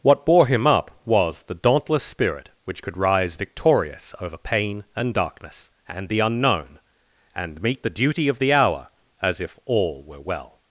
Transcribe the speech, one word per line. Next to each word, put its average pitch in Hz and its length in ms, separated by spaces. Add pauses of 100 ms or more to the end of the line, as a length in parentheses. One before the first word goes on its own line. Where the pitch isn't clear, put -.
What 139 240
bore 165 220
him 120 180
up 127 240 (160)
was 95 380
the - 100
dauntless 139 500
spirit 78 460 (160)
which - 160
could 90 160
rise 92 380
victorious - 840
over 82 180
pain 104 460 (120)
and 120 180
darkness - 560 (180)
and 90 220
the 110 100
unknown 110 600 (560)
and 82 260
meet 117 220
the 113 60
duty 147 380
of 127 120
the 131 120
hour 98 360 (340)
as 92 180
if 87 260
all 85 380
were 71 160
well. 73 400 (100)